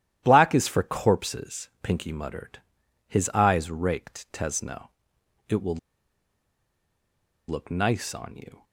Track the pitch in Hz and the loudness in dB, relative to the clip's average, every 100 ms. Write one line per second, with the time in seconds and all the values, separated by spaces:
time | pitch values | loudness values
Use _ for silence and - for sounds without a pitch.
0 | _ _ 123 135 165 143 - 104 - - | _ _ 6 8 8 2 2 -2 -2 0
1 | 113 92 - - - - - _ - 90 | 2 2 0 -10 -12 -14 -16 _ -4 -4
2 | 80 80 71 - - - _ _ _ _ | -4 -8 -8 -10 -14 -20 _ _ _ _
3 | _ 107 - 107 101 90 82 82 90 82 | _ -2 0 4 4 4 -2 -2 -2 -2
4 | - - - - 78 - - - - _ | -8 -20 -16 -8 -6 -6 -8 -12 -16 _
5 | _ _ _ _ _ 107 92 80 _ _ | _ _ _ _ _ -4 -4 -8 _ _
6 | _ _ _ _ _ _ _ _ _ _ | _ _ _ _ _ _ _ _ _ _
7 | _ _ _ _ - 76 - 87 104 110 | _ _ _ _ -8 -8 -6 -2 0 0
8 | - - - - - - _ | -6 -12 -14 -16 -20 -20 _